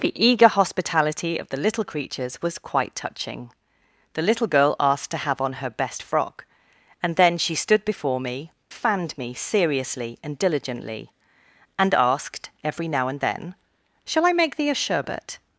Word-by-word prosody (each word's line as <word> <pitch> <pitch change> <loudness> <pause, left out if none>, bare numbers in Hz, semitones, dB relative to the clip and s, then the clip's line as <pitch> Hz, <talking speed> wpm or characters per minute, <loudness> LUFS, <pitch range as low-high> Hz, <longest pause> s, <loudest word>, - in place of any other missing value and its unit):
The 215 - +2
eager 235 -1 +9
hospitality 170 -5 +1
of - - -10
the 135 - -5
little 220 +3 +1
creatures 135 -7 -6
was 170 0 -3
quite - - -2
touching. - - -7 0.6
The 160 - -1
little 230 +4 +2
girl 145 -4 +4
asked 140 0 +2
to - - -2
have 140 -2 -2
on 135 -1 -3
her 130 - -3
best 110 - -5
frock, - - -2 0.6
and 170 -2 -1
then 175 -2 +6
she 165 0 0
stood 215 +6 +3
before 145 -12 -2
me 130 +5 -7 0.2
fanned 185 - -2
me 125 -1 -7
seriously 130 - -1
and 145 -2 -8
diligently, 130 - -3 0.7
and 195 0 +3
asked 125 +3 +1
every 160 +2 -4
now 130 -5 0
and 140 +2 -6
then, 180 +6 -3 0.5
'Shall 320 +2 +1
I 355 - +7
make 335 -4 +3
thee 295 -2 0
a - - +1
sherbet? - - -3
155 Hz, 165 wpm, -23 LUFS, 135-195 Hz, 0.7 s, eager